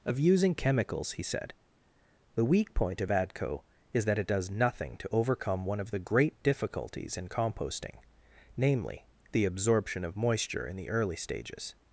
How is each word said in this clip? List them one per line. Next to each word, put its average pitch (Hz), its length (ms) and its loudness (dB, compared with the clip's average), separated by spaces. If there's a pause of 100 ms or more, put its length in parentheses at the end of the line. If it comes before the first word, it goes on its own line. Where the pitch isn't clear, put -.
Of 127 160 -2
using 180 360 6
chemicals 117 580 0
he - 100 -6
said: - 300 -6 (800)
"The 117 100 4
weak 190 280 2
point 95 280 0
of 95 80 -2
Adco 92 560 -2 (280)
is 110 140 2
that 107 120 2
it 101 100 -2
does 95 240 0
nothing 101 480 -2
to - 120 -8
overcome 110 540 0
one 104 160 -2
of 101 100 -6
the 101 80 -2
great 120 440 2
difficulties - 720 -2
in 90 120 -8
composting, - 680 -4 (600)
namely 123 500 0 (260)
the 110 120 4
absorption 98 600 2
of 85 120 -6
moisture 113 500 0
in - 100 -6
the 92 120 -8
early 104 280 0
stages. - 580 -8 (180)